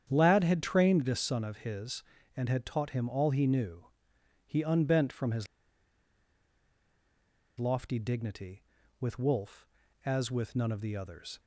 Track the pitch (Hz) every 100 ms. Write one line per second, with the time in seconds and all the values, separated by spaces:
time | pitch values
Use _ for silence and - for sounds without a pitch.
0 | _ 135 165 202 170 175 - 185 185 185
1 | 127 120 - 120 107 104 120 101 113 -
2 | - - _ - 123 127 - 156 147 127
3 | 120 131 151 135 135 131 104 85 - _
4 | _ _ _ _ _ 151 156 165 147 165
5 | 135 - 123 113 104 _ _ _ _ _
6 | _ _ _ _ _ _ _ _ _ _
7 | _ _ _ _ _ - 120 127 - 123
8 | 107 123 113 - 92 95 _ _ _ _
9 | 123 - 131 120 101 - _ _ _ _
10 | - 131 117 123 110 123 113 107 107 104
11 | 90 82 - -